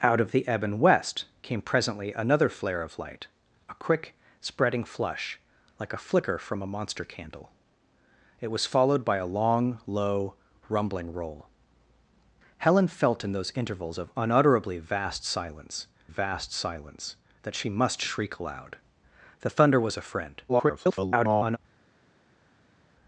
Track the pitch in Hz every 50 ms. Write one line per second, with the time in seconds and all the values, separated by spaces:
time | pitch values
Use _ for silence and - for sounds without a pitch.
0 | - 123 117 113 113 - - 131 - - 117 107 107 104 101 107 135 185 143 -
1 | - - - - - _ _ _ - - 127 104 - - - 127 107 120 104 104
2 | 98 104 - 107 110 117 143 147 156 - - - - 98 90 85 82 80 - -
3 | 82 73 71 - - - _ _ _ _ _ _ _ - - _ - - 165 160
4 | - - _ _ _ _ _ _ - - - - 135 120 120 120 110 - - -
5 | 113 87 80 - - - - - _ _ _ _ _ _ _ _ 107 - - 95
6 | - - - 180 - - 90 82 - - 110 101 98 98 101 104 107 - - -
7 | 85 - - - 82 78 76 71 69 - _ _ _ _ _ _ _ _ _ _
8 | _ _ _ _ _ _ _ _ 123 110 113 104 - - - 135 127 135 143 135
9 | 117 117 101 95 92 90 92 104 110 113 117 117 123 123 123 117 - - 101 104
10 | 101 101 101 101 98 95 - _ _ _ _ _ _ - 107 104 107 101 95 90
11 | 85 85 82 87 85 80 76 71 - _ _ _ _ _ _ _ _ _ _ _
12 | _ _ _ _ _ _ _ _ _ _ _ _ - 160 180 196 190 165 - -
13 | 156 127 113 - - 101 98 98 92 - - 131 120 107 104 92 87 82 82 90
14 | 87 - _ 127 113 113 117 131 147 147 131 110 - 101 90 87 82 80 104 101
15 | 98 92 - - - - - 98 87 82 76 76 - - - - - _ _ _
16 | _ - 82 - 98 98 95 - - - - - - 87 85 78 73 73 - -
17 | - - - _ _ _ _ _ - 107 101 - - 117 98 104 127 113 - -
18 | - - - - 107 98 - - 87 76 69 65 65 - - - _ _ _ _
19 | _ _ _ - - - _ _ - 120 - - 151 147 135 127 113 107 - 92
20 | - - - 98 82 73 73 - - - 127 120 - 147 147 - - 185 - -
21 | 98 95 110 117 117 110 107 107 104 113 113 - _ _ _ _ _ _ _ _
22 | _ _ _ _ _ _ _ _ _ _ _ _ _ _ _ _ _ _ _ _
23 | _